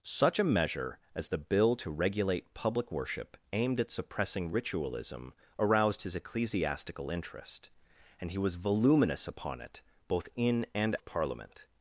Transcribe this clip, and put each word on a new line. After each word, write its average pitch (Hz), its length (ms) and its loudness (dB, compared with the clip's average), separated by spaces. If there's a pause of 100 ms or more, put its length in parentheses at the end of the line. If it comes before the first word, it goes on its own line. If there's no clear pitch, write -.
Such - 360 2
a 208 40 2
measure 78 540 2 (160)
as - 160 -4
the 92 80 0
bill 104 380 4
to 92 160 -6
regulate 95 640 0
public 120 360 -2
worship - 460 -6 (160)
aimed 120 260 0
at 117 120 -2
suppressing 92 580 -2
ritualism 65 840 -4 (240)
aroused 107 440 4
his 87 120 -4
ecclesiastical 80 960 -2
interest, - 580 -8 (500)
and 90 120 -6
he 95 80 -4
was 95 160 2
voluminous 104 720 4
upon 67 340 -6
it, - 220 -14 (240)
both 87 280 0
in 120 380 2
and 107 220 0
of - 100 -8
Parliament. 64 640 -4 (140)